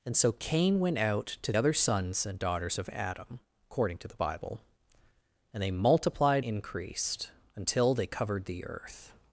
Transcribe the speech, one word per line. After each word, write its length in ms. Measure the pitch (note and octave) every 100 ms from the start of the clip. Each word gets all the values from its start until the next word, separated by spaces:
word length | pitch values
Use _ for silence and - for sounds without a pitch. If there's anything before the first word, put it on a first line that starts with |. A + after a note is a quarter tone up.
And 120 | - A#2
so 140 | A#2+
Cain 460 | A2 - D#3+ F#3 G3
went 180 | F3+ C3+
out 400 | A2 G#2 - -
to 120 | -
other 180 | G#2 C#3
sons 520 | D3+ - G2+ F#2 F#2+
and 120 | G2+ G2+
daughters 400 | F#2 F2 F2 -
of 120 | F#2
Adam, 500 | - G2 F#2 - B2 _ _ _
according 280 | - G#2+ F2
to 80 | -
the 100 | -
bible, 420 | D#2 D#2+ - - _ _ _ _ _ _ _ _ _
and 100 | A2
they 80 | G2
multiplied 760 | F#2 A2+ E3 F3 - C#3+ C#3
increased 920 | B2 G#2 - F2+ F2+ - - - - - _
until 380 | - F#2 B2+ B2
they 140 | B2 F#2
covered 380 | - G#2+ G2+
the 200 | G2 F2+
earth. 480 | - D#2+ - - - - _